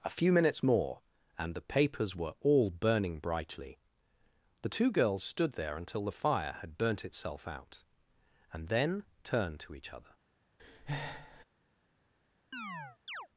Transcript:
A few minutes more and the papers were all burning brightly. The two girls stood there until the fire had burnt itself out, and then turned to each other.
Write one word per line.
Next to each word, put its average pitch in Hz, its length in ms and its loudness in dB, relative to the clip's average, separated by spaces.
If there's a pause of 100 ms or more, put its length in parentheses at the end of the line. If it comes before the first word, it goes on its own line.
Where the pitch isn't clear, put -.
A - 60 -4
few 180 240 4
minutes 165 300 6
more 98 380 4 (360)
and 82 160 -2
the 82 200 -8
papers 139 420 2
were 82 260 -4
all 135 300 6
burning 95 480 2
brightly. 78 600 -4 (840)
The 110 80 -2
two 247 220 2
girls 107 320 2
stood 165 300 -2
there 76 240 -4
until 101 280 -4
the 104 60 0
fire 95 500 -2
had 78 160 -14
burnt 113 280 0
itself - 420 -6
out, 69 360 -12 (680)
and 80 140 -8
then 151 380 0 (180)
turned 90 380 0
to - 140 -12
each - 180 -14
other. 62 180 -16 (3250)